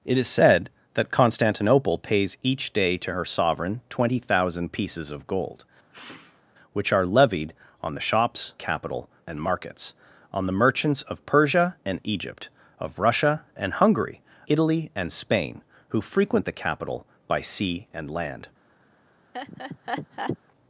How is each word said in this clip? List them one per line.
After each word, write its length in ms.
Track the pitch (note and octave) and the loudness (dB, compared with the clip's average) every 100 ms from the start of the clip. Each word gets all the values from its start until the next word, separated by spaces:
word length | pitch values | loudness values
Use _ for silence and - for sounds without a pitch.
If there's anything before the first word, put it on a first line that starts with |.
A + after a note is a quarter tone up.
It 140 | - B2+ | 0 0
is 100 | A#2+ | 2
said, 420 | - D#3+ F2+ - _ _ | 6 8 8 2 _ _
that 180 | - A2+ | -4 0
Constantinople 840 | - A#2+ - A2 G#2 G#2 C#3 G2+ E2+ | 4 4 4 2 2 4 4 2 -4
pays 380 | - G#2 G2 - | 0 0 0 -2
each 300 | C3 C3 - | -4 -4 -2
day 240 | G#2+ F#2 F2+ | 0 0 0
to 160 | - | -4
her 100 | F2+ | -6
sovereign 560 | E2 - E2+ D#2+ F2 A2+ _ | -4 0 0 0 -2 -6 _
twenty 300 | - A#2+ B2 | -2 0 0
thousand 540 | - F#2+ F#2 E2+ E2+ | 0 0 2 -2 -6
pieces 360 | - G2 E2 D2 | -4 -4 -4 -8
of 160 | D2 | -10
gold; 380 | - F#2+ D2 - _ _ _ - - - - _ _ _ _ | -6 -4 -4 -10 _ _ _ -20 -18 -20 -20 _ _ _ _
which 180 | G2+ G2+ | -6 2
are 140 | G2+ F2+ | 2 4
levied 480 | A2 C#3 F2+ D#2 - - _ | 6 6 4 -6 -12 -20 _
on 140 | E2+ C#2+ | -8 -6
the 100 | - | -2
shops, 460 | A2+ A#2 - - | 0 0 -4 -10
capital, 540 | - - D#2 D#2 B1+ - _ | -10 -6 -6 -4 -8 -10 _
and 160 | - D2+ | -12 -6
markets, 520 | E2+ F2+ - - - _ _ _ _ | -4 -4 -6 -8 -8 _ _ _ _
on 140 | G2 F#2+ | -4 -2
the 120 | F#2+ | 4
merchants 440 | B2 - D#3 C#3 | 2 4 -2 -2
of 220 | - - | -4 -12
Persia 520 | - D3 D3+ F3+ F3 - | 0 2 4 2 0 -2
and 160 | - F2+ | -6 -6
Egypt, 460 | - G2+ A#1+ - - _ _ _ | -4 -6 -6 -12 -18 _ _ _
of 220 | D#2+ E2+ | -10 0
Russia 440 | G#2+ - D3 D3+ _ | 0 2 0 -2 _
and 200 | - G2 | -8 -6
Hungary, 460 | - G#3 D3 D#2 - _ - - | 2 4 4 -2 -8 _ -20 -2
Italy 420 | D3 D#3+ D#3+ D#3+ | 2 2 0 -2
and 160 | G2+ E2+ | -6 -4
Spain, 500 | - - G#2+ C2+ - _ _ _ | -4 0 0 0 -10 _ _ _
who 120 | A2+ | -6
frequent 420 | - - G3+ A#3 | -2 -2 0 0
the 80 | - | -2
capital 540 | - E2+ D2+ - B1 - _ - | -6 -6 -4 -6 -8 -12 _ -4
by 120 | D2+ | -2
sea 460 | - - G2 F2 - | -2 -2 -2 -4 -8
and 160 | E2 D2 | -12 -8
land." 380 | D#2+ D#2 B1 - _ _ _ _ _ _ _ _ B3 C#4 - C4+ - - B3 - - - - _ _ | -6 -6 -8 -16 _ _ _ _ _ _ _ _ -14 -14 -16 -14 -14 -8 -8 -8 -8 -6 -6 _ _